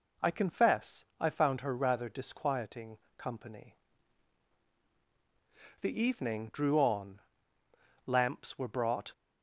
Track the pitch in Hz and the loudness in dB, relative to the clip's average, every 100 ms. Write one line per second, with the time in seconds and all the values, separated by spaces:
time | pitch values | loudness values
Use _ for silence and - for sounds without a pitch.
0 | _ _ - - 196 - 226 110 - - | _ _ -2 0 -4 6 6 6 -2 -12
1 | - _ 160 - 147 131 143 127 131 120 | -14 _ -4 2 2 2 -4 0 2 2
2 | 120 135 123 - 147 131 110 123 113 110 | -2 -6 -8 -4 -2 -2 -4 -8 -12 -16
3 | _ - 131 117 117 110 - _ _ _ | _ -10 -8 -8 -12 -16 -18 _ _ _
4 | _ _ _ _ _ _ _ _ _ _ | _ _ _ _ _ _ _ _ _ _
5 | _ _ _ _ _ _ - - 196 202 | _ _ _ _ _ _ -20 -6 -4 0
6 | 240 247 123 107 113 - 143 151 131 104 | 0 0 -2 -2 -6 -2 2 4 4 2
7 | 98 98 _ _ _ _ _ _ _ _ | -6 -16 _ _ _ _ _ _ _ _
8 | - 127 123 151 - - 123 131 117 120 | 0 2 2 -2 -10 -6 -4 0 0 0
9 | - - _ _ | -6 -18 _ _